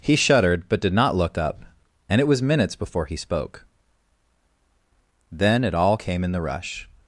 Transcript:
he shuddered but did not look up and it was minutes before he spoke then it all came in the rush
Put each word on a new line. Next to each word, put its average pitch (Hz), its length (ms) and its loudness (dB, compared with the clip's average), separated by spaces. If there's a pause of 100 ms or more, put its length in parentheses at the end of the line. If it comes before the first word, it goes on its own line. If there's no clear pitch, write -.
he 147 140 2
shuddered 92 520 2
but 104 140 -2
did 92 120 0
not 117 220 2
look 87 220 -2
up 78 260 -6 (460)
and 104 100 2
it 143 80 2
was 139 140 2
minutes 135 340 0
before 87 300 -6
he 78 100 -8
spoke - 500 -8 (1700)
then 104 320 2
it 95 100 0
all 90 220 4
came 90 300 -2
in 90 80 -2
the 90 100 -2
rush - 480 -8 (180)